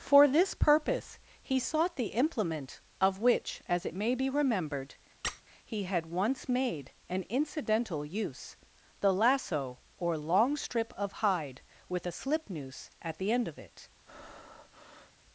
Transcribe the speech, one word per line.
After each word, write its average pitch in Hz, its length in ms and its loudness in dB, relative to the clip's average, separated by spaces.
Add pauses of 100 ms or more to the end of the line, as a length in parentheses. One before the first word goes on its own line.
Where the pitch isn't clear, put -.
For 285 240 8
this 302 280 2
purpose 294 640 2 (240)
he 262 160 0
sought 311 360 -2
the 226 220 -2
implement 175 640 0 (180)
of 190 200 2
which, 226 480 0
as 175 180 0
it - 80 -2
may 214 220 0
be 262 160 0
remembered, 180 640 -2 (680)
he 208 200 -4
had 170 260 -2
once 202 380 0
made 240 420 -2 (180)
an 185 200 -2
incidental 220 760 0
use, 165 520 -6 (420)
the 196 140 4
lasso, 185 680 0 (180)
or 170 200 0
long 190 400 2
strip - 380 -4
of - 280 -4
hide 165 380 0 (260)
with 180 180 -4
a 180 60 -2
slip 302 380 -4
noose 139 420 -8 (100)
at 160 160 -8
the 196 140 -2
end 240 160 0
of 147 100 -8
it. - 320 -16 (1500)